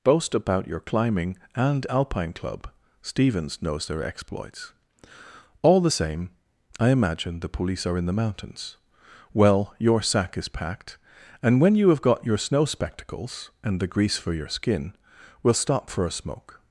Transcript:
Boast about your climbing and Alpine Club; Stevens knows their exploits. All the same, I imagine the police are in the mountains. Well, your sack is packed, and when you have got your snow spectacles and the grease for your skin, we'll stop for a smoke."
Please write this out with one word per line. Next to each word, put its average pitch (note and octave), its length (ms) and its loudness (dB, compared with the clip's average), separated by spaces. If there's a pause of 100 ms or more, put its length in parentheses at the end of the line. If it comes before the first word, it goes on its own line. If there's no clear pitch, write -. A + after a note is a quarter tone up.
Boast D#3 300 4
about F#2+ 340 0
your E2 120 -8
climbing G#2 580 -2 (160)
and C#3 360 0
Alpine A#2+ 440 -2
Club; - 360 -10 (320)
Stevens G2+ 600 -2
knows D#2 280 -4
their D#2+ 120 -4
exploits. - 720 -12 (880)
All F3+ 200 8
the E3+ 100 2
same, D#2+ 400 -2 (500)
I A#2 120 4
imagine F2 480 0
the E2 100 -8
police F#2 380 -4
are F2+ 100 0
in F2 80 0
the F#2 160 0
mountains. - 560 -8 (560)
Well, G2+ 460 4
your A2+ 240 4
sack - 340 -2
is - 120 -8
packed, - 500 -10 (420)
and B2 200 4
when G3 140 6
you G#3 140 4
have D3+ 140 4
got B2 240 2
your G#2+ 100 2
snow C#3+ 280 0
spectacles - 840 -8 (140)
and F#2+ 180 -2
the F#2+ 60 -2
grease G#2 320 0
for E2+ 160 -4
your D2+ 140 -6
skin, F2+ 440 -4 (480)
we'll A#2+ 140 4
stop - 340 -2
for F#2 160 -2
a D#2+ 60 -4
smoke." - 600 -12